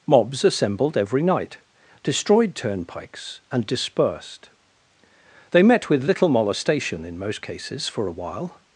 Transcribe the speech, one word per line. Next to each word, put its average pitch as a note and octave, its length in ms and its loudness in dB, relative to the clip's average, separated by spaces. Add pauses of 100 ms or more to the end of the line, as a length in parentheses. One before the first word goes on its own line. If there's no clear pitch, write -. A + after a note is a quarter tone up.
Mobs B2+ 380 4
assembled C3 540 0
every A#2 240 0
night, D#3+ 360 0 (460)
destroyed G#3 520 2
turnpikes, - 880 -8 (100)
and B2 140 0
dispersed. - 840 -4 (1000)
They F3 120 6
met A3+ 260 4
with C3+ 160 2
little F3+ 260 2
molestation A2 760 0
in E2+ 120 -12
most G2+ 240 -8
cases - 460 -10
for G#2+ 200 -4
a E2+ 40 -6
while. F2 480 -10 (160)